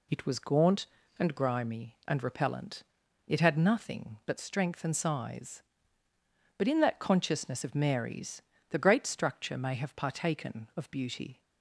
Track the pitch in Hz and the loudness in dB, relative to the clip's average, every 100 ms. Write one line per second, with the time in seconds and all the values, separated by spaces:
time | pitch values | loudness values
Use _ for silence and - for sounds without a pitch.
0 | _ 147 - 127 - 143 170 196 - _ | _ -4 -2 -4 0 4 6 4 -2 _
1 | _ - 170 143 131 120 120 113 113 _ | _ -2 -2 0 0 0 -2 -6 -10 _
2 | - 143 127 - 135 127 - - _ _ | -2 -2 -2 -2 -2 -2 -10 -14 _ _
3 | _ _ - 147 165 151 175 226 - - | _ _ -4 4 4 6 4 2 -2 -10
4 | - 107 - 139 - 202 175 170 165 151 | -10 -10 -6 -6 -4 0 0 0 -2 0
5 | 165 143 113 120 127 - _ _ _ _ | 0 -2 -4 -10 -12 -18 _ _ _ _
6 | _ _ _ _ _ - 202 320 302 - | _ _ _ _ _ -2 2 4 4 2
7 | - 185 - 156 - 127 131 143 147 127 | 2 2 4 -4 -4 -8 -4 0 2 2
8 | 117 - - - _ _ _ 160 185 254 | -2 -8 -10 -14 _ _ _ 2 6 6
9 | - - 151 - - 131 131 123 143 - | 2 -2 -2 -2 -8 -4 -2 -4 -6 -4
10 | 139 - 170 151 127 110 110 - - 139 | -6 -2 -2 -2 -6 -10 -10 -10 -6 -6
11 | 127 - - 127 _ _ | -6 -6 -10 -12 _ _